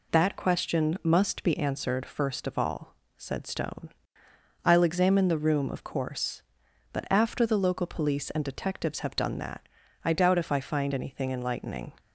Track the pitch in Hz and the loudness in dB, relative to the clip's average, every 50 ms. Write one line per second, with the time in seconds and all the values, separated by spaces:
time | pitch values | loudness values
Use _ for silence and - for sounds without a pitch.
0 | _ _ - 160 170 196 - - - 185 180 - - - - 160 156 156 165 - | _ _ 4 4 4 4 0 0 2 2 2 2 0 0 2 2 2 2 0 0
1 | - 165 160 180 202 - - - _ 170 - - - 143 135 - - 135 127 131 | 2 4 4 4 4 2 -2 -2 _ 0 0 2 0 -2 -2 -2 -2 -2 -2 -2
2 | 131 - - - 143 139 131 - - 135 - 135 120 78 - - - - _ _ | -4 -8 -4 -2 -2 -2 -2 -4 -6 -4 -2 -2 -2 -2 -2 -6 -10 -16 _ _
3 | _ _ _ _ - - 143 - 139 - - - - - - - - - _ _ | _ _ _ _ -8 -6 -6 -6 -6 -6 -6 -4 -4 -4 -6 -10 -12 -14 _ _
4 | _ _ _ - - - - _ _ _ _ _ _ 170 170 175 175 165 170 175 | _ _ _ -20 -20 -20 -20 _ _ _ _ _ _ 4 6 6 4 2 2 2
5 | 180 190 196 196 190 180 165 151 151 156 156 147 139 - - - _ - - 147 | 4 4 4 4 4 4 2 2 2 2 2 2 0 -2 -4 -6 _ -6 -4 -4
6 | 127 139 143 - - - - - _ _ _ _ _ _ _ _ _ _ - - | -4 -4 -6 -6 -6 -8 -8 -14 _ _ _ _ _ _ _ _ _ _ -8 -8
7 | - - 196 202 226 226 - - 233 220 220 202 190 180 180 - 180 - - - | -2 2 2 2 2 2 2 0 0 2 2 2 2 0 0 0 -4 -4 -2 -2
8 | 151 147 143 147 - - - 156 143 139 131 - - 190 190 - - 151 - - | 0 0 0 0 -4 -4 -4 -2 -4 -4 -6 -4 -6 -6 -4 -2 -4 -4 -4 -4
9 | - 135 - - 117 113 - - - - - - _ _ _ _ _ _ _ _ | -6 -4 -2 -2 -2 -2 -2 -4 -6 -8 -10 -12 _ _ _ _ _ _ _ _
10 | - 165 165 165 180 180 185 175 160 - 147 139 131 - 160 143 139 139 139 131 | -2 -2 2 4 4 4 4 2 2 0 -2 -2 -2 -2 -2 -2 0 0 -2 -2
11 | 131 135 _ - 135 131 131 127 123 123 123 - - - - 62 - - - - | -4 -6 _ -4 -4 -2 -2 -2 -2 -4 -4 -4 -6 -8 -8 -8 -8 -10 -14 -18
12 | _ _ | _ _